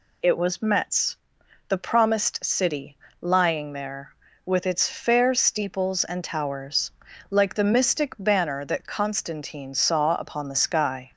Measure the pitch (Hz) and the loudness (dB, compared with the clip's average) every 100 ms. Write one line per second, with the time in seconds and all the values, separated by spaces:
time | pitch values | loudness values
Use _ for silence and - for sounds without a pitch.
0 | _ _ 175 160 180 - 214 196 - - | _ _ 2 2 0 0 0 0 0 -4
1 | - - _ _ _ - _ 190 - 233 | -4 -6 _ _ _ -20 _ -4 2 4
2 | 220 220 - - - - 180 147 139 _ | 4 2 -2 -4 -4 0 0 -2 -8 _
3 | - _ 175 185 175 160 147 143 139 139 | -20 _ 0 4 4 0 -6 -8 -8 -10
4 | 139 _ _ _ - 180 185 180 - - | -14 _ _ _ -2 0 0 -2 -4 -2
5 | - 240 247 254 - - 202 196 190 185 | 2 4 4 2 0 -2 -4 -2 -2 -2
6 | - 180 - 160 143 139 139 - - _ | -4 -4 -4 -4 -2 -4 -4 -4 -4 _
7 | - - - 196 202 - 202 240 254 - | -20 -20 0 2 2 2 4 4 2 0
8 | 294 - 196 202 160 139 143 165 - - | -2 0 2 2 2 -2 -2 -4 -4 -2
9 | 208 214 - 156 147 147 135 135 - 160 | -2 -2 -6 -6 -8 -10 -6 -2 0 2
10 | 151 165 - 147 143 135 - 160 143 131 | 2 0 -4 -6 -4 -2 0 2 0 -2
11 | 131 | -10